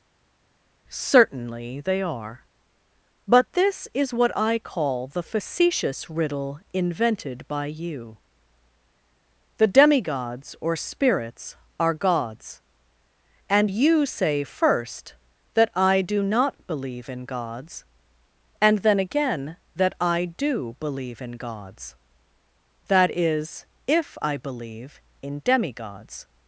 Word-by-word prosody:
Certainly 125 Hz, -, +3 dB
they 190 Hz, +5 st, -1 dB
are. 120 Hz, -, -7 dB, 0.8 s
But 250 Hz, +4 st, +6 dB
this 385 Hz, +2 st, +1 dB
is 270 Hz, -1 st, -1 dB
what 240 Hz, 0 st, +2 dB
I 225 Hz, +2 st, +1 dB
call 135 Hz, -, -3 dB
the 175 Hz, +5 st, -4 dB
facetious 220 Hz, -, 0 dB
riddle 145 Hz, -2 st, -4 dB
invented 180 Hz, -, -1 dB
by 145 Hz, -1 st, -3 dB
you: 145 Hz, -9 st, -9 dB, 1.4 s
the 220 Hz, -, +6 dB
demigods 160 Hz, -, +4 dB
or 165 Hz, 0 st, -1 dB
spirits 150 Hz, -, -2 dB, 0.2 s
are 165 Hz, 0 st, +2 dB
gods, 160 Hz, -, -2 dB, 0.9 s
and 205 Hz, +1 st, +4 dB
you 290 Hz, +10 st, +3 dB
say 150 Hz, -, -1 dB
first 120 Hz, -, -1 dB, 0.4 s
that 225 Hz, 0 st, +4 dB
I 190 Hz, +1 st, +4 dB
do 205 Hz, +2 st, -1 dB
not 240 Hz, +7 st, 0 dB
believe 130 Hz, -6 st, -6 dB
in 125 Hz, -1 st, -8 dB
gods, 125 Hz, +3 st, -9 dB, 0.7 s
and 215 Hz, 0 st, +6 dB
then 205 Hz, -1 st, +4 dB
again 190 Hz, -, -1 dB, 0.2 s
that 185 Hz, 0 st, +1 dB
I 175 Hz, 0 st, +1 dB
do 175 Hz, -, -3 dB
believe 135 Hz, -5 st, -6 dB
in 120 Hz, -1 st, -9 dB
gods; 105 Hz, -, -11 dB, 0.9 s
that 185 Hz, -2 st, +5 dB
is, 160 Hz, -2 st, -2 dB, 0.2 s
if 320 Hz, +2 st, +1 dB
I 150 Hz, -1 st, -1 dB
believe 120 Hz, -1 st, -10 dB, 0.2 s
in 140 Hz, +1 st, -7 dB
demigods. 125 Hz, -, -2 dB
165 Hz, 110 wpm, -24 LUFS, 130-215 Hz, 1.4 s, But